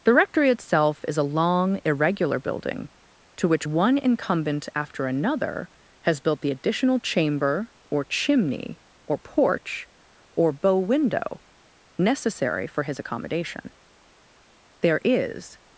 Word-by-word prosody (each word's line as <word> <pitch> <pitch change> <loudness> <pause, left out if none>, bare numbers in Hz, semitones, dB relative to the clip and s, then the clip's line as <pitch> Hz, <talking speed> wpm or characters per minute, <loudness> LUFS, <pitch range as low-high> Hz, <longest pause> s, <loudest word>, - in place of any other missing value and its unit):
The 230 +1 +6
Rectory 315 -5 +5
itself 155 - +2
is 155 - -3
a 145 -2 0
long 180 +5 +2
irregular 155 +5 +2
building, - - -6 0.5
to 185 - +1
which 160 -3 +1
one 175 - +3
incumbent 170 - 0
after 150 -2 -4
another 140 - -2 0.3
has 165 -5 +1
built 155 0 0
the 145 -2 -1
additional 245 - +1
chamber, 150 +3 0 0.2
or 145 -1 0
chimney, 290 - 0 0.3
or - - 0
porch, - - -1 0.4
or 165 -2 +2
bow 190 +7 +3
window, 250 +7 0 0.6
necessary 230 +3 0
for 150 - -3
his 145 -3 -6
accommodation. 155 +8 -6 1.1
There - - +4
is - - -1
165 Hz, 120 wpm, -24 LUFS, 150-225 Hz, 1.1 s, The